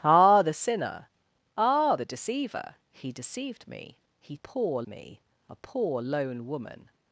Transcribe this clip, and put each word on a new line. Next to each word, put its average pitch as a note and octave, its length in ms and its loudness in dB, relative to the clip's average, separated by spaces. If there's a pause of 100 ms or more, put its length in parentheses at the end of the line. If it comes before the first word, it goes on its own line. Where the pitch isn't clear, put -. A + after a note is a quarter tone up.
Ah, F#3 380 8
the D#3+ 120 2
sinner! C#3 540 -4 (500)
ah, C4+ 380 2
the B2 120 -2
deceiver! - 680 -8 (160)
He C3 200 -12
deceived B3 560 -12
me, - 300 -16 (240)
he D3 160 -14
poor D3 520 -4
me, - 340 -18 (280)
a B2 60 -16
poor D#3+ 480 -4
lone C3 440 -4
woman C3+ 420 -10 (240)